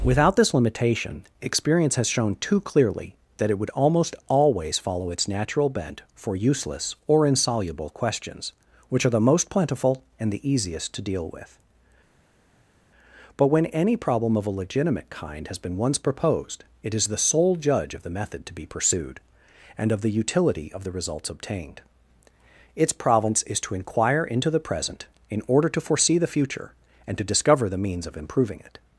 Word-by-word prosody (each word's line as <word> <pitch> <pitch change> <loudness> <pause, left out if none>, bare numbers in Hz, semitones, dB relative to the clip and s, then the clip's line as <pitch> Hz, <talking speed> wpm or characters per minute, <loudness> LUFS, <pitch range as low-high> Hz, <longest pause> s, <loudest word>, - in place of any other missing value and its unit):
Without 150 +9 +5
this 230 -2 +6
limitation, 115 -3 0 0.2
experience 155 -2 +2
has 120 -3 +1
shown 110 -5 +1
too 205 -1 +1
clearly 135 - +1 0.2
that 105 - 0
it 100 - -1
would 105 - -4
almost 160 +4 +2
always 135 - +3
follow 90 -2 -5
its 85 +3 -1
natural 105 +9 -1
bent 135 - -9
for 95 - -6
useless 135 +7 -1
or 150 0 +5
insoluble 110 - 0
questions, - - -5 0.4
which 130 +1 +1
are 130 - +4
the 115 -2 +2
most 160 +10 +4
plentiful 130 -8 0 0.2
and 110 -1 -2
the 120 +8 -5
easiest 95 -13 -2
to - - -8
deal 95 -5 -5
with. - - -17 1.8
But 140 - +5
when 160 +3 +4
any 175 +9 +1
problem 115 - 0
of 105 - -2
a 100 -2 -4
legitimate 135 - -2
kind 75 -2 -12
has 95 -3 -9
been 90 0 -7
once 130 +7 +1
proposed, - - -2 0.2
it 110 - -6
is 110 -1 +3
the 105 0 -6
sole 175 +8 +4
judge 145 -5 -1
of - - -14
the 85 - -10
method 105 +4 -8
to - - -13
be - - -12
pursued, 65 - 0 0.6
and 110 +1 0
of 110 -2 -1
the 110 -2 0
utility 110 - 0
of 95 +1 -11
the 95 - -7
results 90 -1 -6
obtained. - - -10 0.9
Its 160 0 +2
province 110 -3 +3
is 105 0 -2
to 100 - -6
inquire 120 - +1
into 125 +3 -1
the 160 0 +1
present, - - -5 0.2
in 105 +1 -5
order 145 +6 +4
to 165 - -2
foresee 160 +2 +4
the 170 - +2
future, 145 - -3 0.3
and - - -6
to 105 - -4
discover 115 +3 +4
the 95 - -5
means 90 -4 -4
of 80 - -12
improving 95 +8 -2
it. - - -21
120 Hz, 180 wpm, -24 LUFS, 100-150 Hz, 1.8 s, this